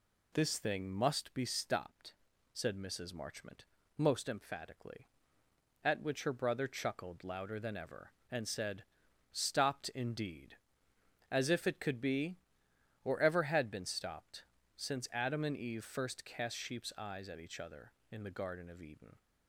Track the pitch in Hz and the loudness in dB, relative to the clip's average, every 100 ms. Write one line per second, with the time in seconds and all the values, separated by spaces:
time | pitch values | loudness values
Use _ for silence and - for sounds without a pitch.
0 | _ _ _ - 156 - 110 98 95 98 | _ _ _ 2 4 2 0 0 0 4
1 | 131 - - 135 123 - - 87 - _ | 4 4 -2 -2 0 -2 0 0 0 _
2 | - _ _ _ _ - 120 98 95 - | -20 _ _ _ _ -2 -2 0 -4 -6
3 | 87 87 69 - - - - _ _ - | -6 -6 -8 -8 -16 -18 -20 _ _ 4
4 | 151 120 - 104 - 87 80 - - - | 4 4 0 -6 -6 -8 -8 -12 -14 -14
5 | - _ _ _ _ _ _ _ 143 156 | -16 _ _ _ _ _ _ _ 2 2
6 | 151 139 151 123 120 120 135 - 120 - | 0 0 -2 2 2 4 0 0 -2 -2
7 | 90 85 92 92 98 110 113 98 82 50 | -8 -6 -4 -4 -2 -2 -2 -4 -6 -10
8 | - _ _ 120 107 - 104 101 - _ | -14 _ _ -2 -2 0 0 -2 -10 _
9 | _ _ _ - - 151 139 - - 131 | _ _ _ -2 2 6 6 4 -6 -2
10 | 120 113 101 76 67 - _ _ _ _ | -2 0 -2 -4 -14 -20 _ _ _ _
11 | _ _ _ 135 135 170 190 - - 123 | _ _ _ 2 4 4 2 0 -2 0
12 | 135 135 156 180 _ _ _ _ _ _ | 2 2 0 -4 _ _ _ _ _ _
13 | 131 131 156 170 147 156 117 101 90 - | -2 6 6 6 6 4 4 -2 -4 -4
14 | 92 78 _ - - _ _ - - 135 | -4 -8 _ -18 -18 _ _ -10 -4 -4
15 | 123 120 127 151 151 139 117 113 - - | -2 0 2 2 0 0 -2 -4 -4 -2
16 | 127 - - - 117 - - 120 - - | -2 -4 -10 -4 -2 -2 -4 -6 -6 -6
17 | 104 95 98 80 85 - 85 76 - _ | -6 -6 -6 -8 -8 -8 -8 -8 -16 _
18 | _ 110 101 92 95 90 87 87 78 76 | _ -8 -6 -2 -2 -2 -8 -10 -12 -14
19 | 55 - _ _ | -18 -20 _ _